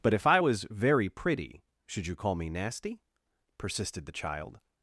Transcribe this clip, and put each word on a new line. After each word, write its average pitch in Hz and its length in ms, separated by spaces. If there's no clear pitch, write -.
But 110 120
if 107 120
I 175 160
was 127 320
very 110 380
pretty, 101 540
should 87 200
you 87 80
call 95 200
me 82 140
nasty?" 110 520
persisted 95 500
the - 60
child. 76 480